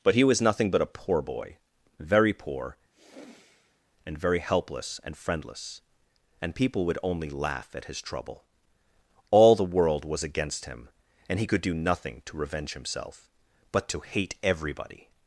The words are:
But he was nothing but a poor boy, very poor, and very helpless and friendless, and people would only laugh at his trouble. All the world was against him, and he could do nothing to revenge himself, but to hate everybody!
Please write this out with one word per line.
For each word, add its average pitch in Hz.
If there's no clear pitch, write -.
But 98
he 123
was 131
nothing 107
but 87
a -
poor 85
boy, 64
very 104
poor, 67
and 78
very 87
helpless -
and 80
friendless, -
and 85
people 127
would 85
only 85
laugh 71
at -
his -
trouble. 60
All 110
the 101
world 82
was 78
against 78
him, 58
and 98
he 113
could 95
do 92
nothing 80
to -
revenge 76
himself, -
but -
to 76
hate -
everybody! 76